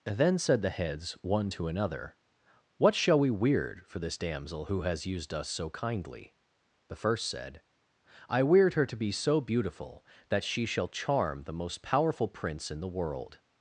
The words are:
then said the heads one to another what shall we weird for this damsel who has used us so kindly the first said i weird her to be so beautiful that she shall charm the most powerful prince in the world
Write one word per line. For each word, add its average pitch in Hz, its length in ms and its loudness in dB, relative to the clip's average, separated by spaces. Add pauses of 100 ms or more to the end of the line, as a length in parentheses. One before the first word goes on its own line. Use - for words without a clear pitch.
then 147 360 2
said 123 240 2
the 95 80 0
heads 80 500 -4
one 101 300 0
to 85 180 -4
another 80 480 -4 (600)
what 208 180 6
shall 156 240 4
we 139 140 4
weird 95 540 0
for - 120 -12
this 82 180 -4
damsel 76 500 -6
who 95 180 -2
has 85 240 -2
used 90 260 -6
us 76 160 -6
so 80 220 -6
kindly 92 640 -8 (540)
the 95 60 -10
first 110 320 0
said 64 360 -10 (680)
i 127 140 2
weird 180 320 6
her 151 100 4
to 120 120 -6
be 107 140 0
so 151 300 2
beautiful 107 640 -4 (240)
that 101 140 2
she 117 240 -4
shall 95 200 -2
charm 85 580 -2
the 80 80 -8
most 87 280 -6
powerful 147 460 2
prince 80 440 -6
in 76 100 -6
the 95 60 -6
world 80 520 -6 (220)